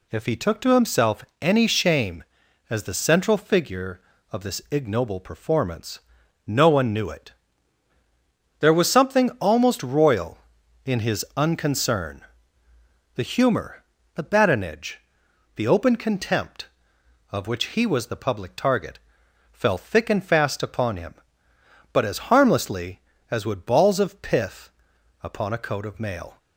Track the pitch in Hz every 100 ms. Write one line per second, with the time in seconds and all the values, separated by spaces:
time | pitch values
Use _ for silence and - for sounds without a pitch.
0 | _ 110 - 110 - 220 254 254 233 -
1 | 113 104 - _ 160 214 226 - 180 151
2 | 104 82 - _ _ _ _ 113 98 92
3 | - 175 185 208 - 190 135 92 92 90
4 | _ _ _ 101 101 - - 147 117 110
5 | 123 92 - 82 - 160 101 80 - -
6 | _ _ _ _ - 110 165 143 120 107
7 | 95 76 - _ _ _ _ _ _ _
8 | _ _ _ _ _ _ 151 165 170 254
9 | 269 262 247 - 185 233 247 240 127 143
10 | 156 107 82 - _ _ _ _ 135 123
11 | 113 104 - - 156 160 151 131 - 107
12 | 80 - - _ _ _ _ _ _ _
13 | _ - 123 - 254 151 - - _ _
14 | _ - 160 208 202 123 90 78 - -
15 | _ _ _ _ _ - 110 196 262 226
16 | 226 196 - 165 - - - _ _ _
17 | _ _ _ 101 98 120 - - 233 131
18 | 113 - - 110 90 - 139 123 65 -
19 | _ _ _ _ _ _ 117 95 - 226
20 | 226 202 - 160 147 - - - 120 95
21 | 80 - _ _ _ _ _ _ _ 139
22 | 107 95 - 247 262 139 - 95 87 95
23 | _ _ _ 117 107 95 - 127 196 190
24 | 190 - - 143 95 - - _ _ _
25 | _ _ 87 - 101 113 - 101 104 101
26 | 107 87 78 _ _